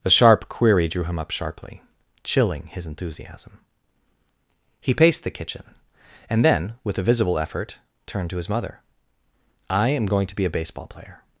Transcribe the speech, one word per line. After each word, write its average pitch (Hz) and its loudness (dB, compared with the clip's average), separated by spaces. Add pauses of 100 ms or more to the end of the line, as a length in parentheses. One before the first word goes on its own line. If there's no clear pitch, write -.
The - 0
sharp 113 6
query 98 4
drew 85 -4
him 85 -4
up 80 -8
sharply, - -8 (400)
chilling 82 0
his 85 -10
enthusiasm. - -12 (1200)
He - -2
paced 165 4
the - -4
kitchen, - -12 (540)
and 113 4
then, 107 2 (100)
with 101 -2
a 98 -2
visible 101 2
effort, 78 -6 (300)
turned 90 -4
to 92 -6
his 87 -6
mother. 113 -4 (880)
"I 104 2
am 131 0
going 98 2
to - -12
be 98 0
a 87 0
baseball 82 -6
player." - -20 (160)